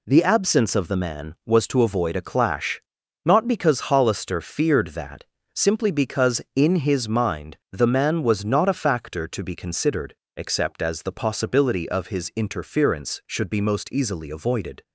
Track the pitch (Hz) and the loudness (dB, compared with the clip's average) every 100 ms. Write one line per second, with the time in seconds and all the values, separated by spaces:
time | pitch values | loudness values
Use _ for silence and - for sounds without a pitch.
0 | - 143 170 220 185 143 113 107 87 95 | 4 4 6 0 2 2 2 0 0 -2
1 | 87 73 78 - - 113 - 127 117 95 | -2 -6 -10 -12 2 2 4 2 2 2
2 | 85 92 - 127 113 71 - - _ _ | 0 -2 -2 0 0 -2 -6 -8 _ _
3 | _ _ 156 208 233 233 170 135 - 139 | _ _ 4 4 4 2 2 2 2 4
4 | 120 104 - 90 - - 160 139 85 78 | 4 2 -2 -4 -4 -2 2 2 2 -6
5 | 69 69 - _ _ - 196 220 214 143 | -10 -14 -20 _ _ -2 0 2 0 0
6 | 131 - 127 120 - - 151 180 139 139 | -2 2 2 0 -4 2 4 4 2 0
7 | 113 113 120 78 76 76 _ 95 120 131 | 0 0 0 -2 -10 -18 _ 2 4 4
8 | 147 170 127 104 104 135 190 180 147 123 | 2 2 2 0 2 2 2 0 0 -2
9 | - 92 82 - 90 85 87 85 147 101 | -4 -8 -6 -6 -8 -8 -6 -2 -2 -2
10 | 71 _ _ - 78 - 82 - 82 82 | -8 _ _ -12 -6 -2 -4 -2 -4 -4
11 | - - 113 - 110 131 139 95 82 95 | -8 -4 -4 -4 0 2 2 -2 -2 -4
12 | - 95 87 - 107 90 80 151 143 78 | -4 -6 -4 -4 -4 -6 -6 0 0 0
13 | 67 - _ - 98 107 104 101 - 135 | -6 -12 _ -6 -4 -2 -2 -2 -4 -4
14 | 117 87 78 78 117 123 76 67 _ | -4 -6 -8 -6 -4 -4 -6 -14 _